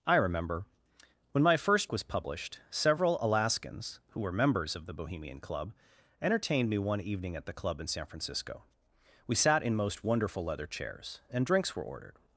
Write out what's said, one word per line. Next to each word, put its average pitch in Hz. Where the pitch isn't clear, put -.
I 170
remember, 87
when 143
my 165
first 202
was 110
published, -
several 170
Alaskans, 107
who -
were 95
members 95
of 80
the 87
Bohemian 80
Club, 82
entertained 160
me 107
one 101
evening 90
at 73
the 85
club 82
in 80
San 78
Francisco. -
We 120
sat 151
in 117
most 101
wonderful 107
leather 78
chairs, -
and 123
drinks 185
were 85
ordered. -